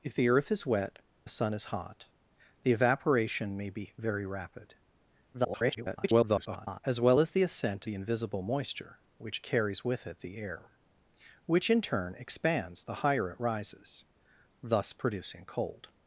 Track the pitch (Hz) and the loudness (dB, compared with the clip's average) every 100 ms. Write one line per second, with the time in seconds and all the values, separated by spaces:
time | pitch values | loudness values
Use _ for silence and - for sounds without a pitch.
0 | 139 - 120 127 - 208 139 104 98 - | -4 2 4 4 2 -4 2 0 0 -10
1 | _ _ - - 110 107 - 98 92 - | _ _ -8 -2 -2 -2 -4 -6 -8 -16
2 | - _ _ _ _ _ 127 113 123 135 | -20 _ _ _ _ _ 2 4 4 4
3 | 151 127 113 - 104 98 101 101 98 - | 2 2 2 -2 -4 -4 -6 -8 -12 -6
4 | 110 104 98 95 87 - - - _ _ | -4 -2 -4 -6 -10 -14 -20 -20 _ _
5 | _ _ _ 123 123 - 120 - 117 - | _ _ _ -4 -2 0 -2 -2 -6 -4
6 | - 113 113 101 - 101 101 95 - 120 | 4 6 6 2 2 -8 -8 -6 -2 4
7 | 123 127 160 190 180 - 110 98 113 101 | 6 6 4 2 0 0 -2 -4 -6 -6
8 | 98 113 110 101 95 135 - - - - | -2 -4 -2 -4 -2 -4 -4 -8 -12 -18
9 | _ _ 113 - - 123 104 98 123 123 | _ _ -10 -10 -2 0 0 -2 -2 -4
10 | 98 82 90 104 104 85 - _ _ _ | -6 -12 -12 -10 -10 -10 -14 _ _ _
11 | _ _ - - - 170 - 226 - 107 | _ _ -20 -16 2 2 4 2 4 -2
12 | 90 92 127 - 160 156 87 87 - 98 | -2 -8 -4 0 2 0 -4 -10 -8 0
13 | 143 139 92 - 117 107 101 - - - | 2 2 0 -2 -2 -2 -4 -10 -10 -14
14 | - _ _ _ _ _ 117 110 - - | -14 _ _ _ _ _ 2 2 2 -2
15 | 123 101 - - - - 90 85 - _ | -2 -2 -6 -10 -8 -4 -4 -6 -20 _